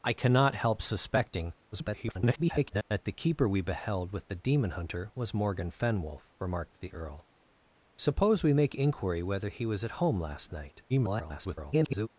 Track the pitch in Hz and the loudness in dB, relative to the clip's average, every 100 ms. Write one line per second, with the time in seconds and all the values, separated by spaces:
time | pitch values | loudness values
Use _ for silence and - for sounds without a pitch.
0 | - 110 123 127 139 104 120 107 - 104 | -2 2 6 8 6 4 0 2 0 -2
1 | - - - 87 85 - _ 104 - 104 | 2 2 2 -2 -4 -8 _ -8 -6 -4
2 | 113 - 117 - 165 - 139 - - 101 | -6 2 2 4 2 2 0 -2 -2 -2
3 | - - 165 165 117 98 90 90 - 98 | -2 -2 -2 2 2 2 0 -4 -2 -2
4 | 90 95 - 92 127 143 104 87 87 90 | -2 -6 -8 -4 2 2 2 -2 -6 -6
5 | 101 - 117 104 104 95 87 - 120 104 | -6 -6 -4 0 0 0 -4 -2 0 0
6 | 76 73 - _ 92 87 82 _ - - | -4 -10 -16 _ -4 -4 -6 _ -12 -10
7 | 78 76 - _ _ _ _ _ _ - | -10 -12 -18 _ _ _ _ _ _ -2
8 | - - 208 214 156 143 147 - 143 143 | -2 2 4 4 4 4 2 2 0 2
9 | 95 85 90 98 101 - 113 104 113 - | -2 0 -2 -2 -4 -4 -2 -2 -4 0
10 | 175 104 78 73 - 78 73 - _ 135 | 0 0 -2 -6 -8 -8 -10 -16 _ 2
11 | 104 101 78 73 95 78 73 156 156 101 | 2 0 -4 -6 -6 -6 0 2 2 -2
12 | 110 | -4